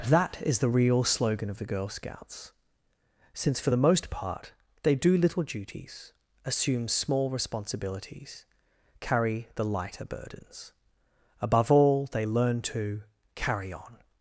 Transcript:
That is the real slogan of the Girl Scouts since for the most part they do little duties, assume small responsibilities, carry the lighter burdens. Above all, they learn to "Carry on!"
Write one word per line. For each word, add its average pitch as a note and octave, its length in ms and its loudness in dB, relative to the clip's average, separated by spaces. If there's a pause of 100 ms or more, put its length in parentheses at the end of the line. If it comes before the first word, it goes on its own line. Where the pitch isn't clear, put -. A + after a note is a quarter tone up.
That D#3+ 360 2
is C#3 180 0
the B2 100 2
real B2 380 4
slogan G#2+ 440 0
of G2+ 100 -8
the A2 60 -6
Girl G2 240 -4
Scouts - 640 -14 (840)
since C#3 220 0
for C3+ 100 2
the B2 80 4
most D#3+ 320 4
part - 440 -8 (280)
they C#3+ 140 4
do F3 200 4
little F3 280 2
duties, - 720 -12 (300)
assume B2 440 -2
small C3+ 420 0
responsibilities, A2 1160 -8 (540)
carry A2+ 560 -2
the A2+ 80 -2
lighter G#2 420 -4
burdens. - 680 -14 (680)
Above A#2 320 4
all, C#3+ 400 6
they A2 140 -2
learn A#2+ 380 2
to G#2 400 -4 (320)
"Carry G2 360 -4
on!" G#2 260 -14 (240)